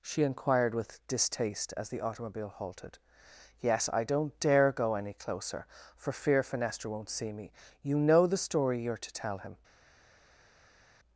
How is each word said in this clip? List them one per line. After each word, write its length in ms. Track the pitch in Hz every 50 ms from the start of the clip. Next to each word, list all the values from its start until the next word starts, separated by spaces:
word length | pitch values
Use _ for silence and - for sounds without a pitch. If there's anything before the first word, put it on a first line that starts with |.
she 220 | _ - - 160 151
inquired 500 | 139 131 - - 143 131 123 123 117 110
with 320 | 117 107 - - - _
distaste 640 | - 131 120 - - - - 120 107 104 - - - -
as 120 | - 107 -
the 120 | - -
automobile 480 | - 113 107 - 117 110 98 110 107 98
halted. 480 | - - 104 92 92 - - - - - _ _ _ _ - - - - - - _ _
"Yes, 300 | - 117 110 113 - - -
I 100 | 113 117
don't 360 | 113 143 143 156 143 - _
dare 320 | - 151 139 139 139 139
go 240 | 131 - 120 113 110
any 180 | 101 101 101 101
closer 540 | _ - - 95 95 - - - 73 - _ - - - - _
for 160 | - - 147
fear 300 | 127 - - 151 143 135
Fenestra 480 | 131 - - 123 120 110 - - - 113
won't 200 | 107 107 107 -
see 220 | - - 123 110
me. 200 | 104 107 101 - _ - - - - _
You 160 | - 139 143
know 280 | 147 147 151 156 170 180
the 120 | 180 190
story 440 | 190 - - - 156 139 127 127 120
you're 160 | 117 120 113
to 160 | 107 - - _
tell 240 | - - 110 98
him." 200 | 95 - 98 90 - _ _ _ _ _ _ _ _ _ _ _ _ _ _ _ _ _ _ _ _ _ _ _ _ - _ _ _ _ _ _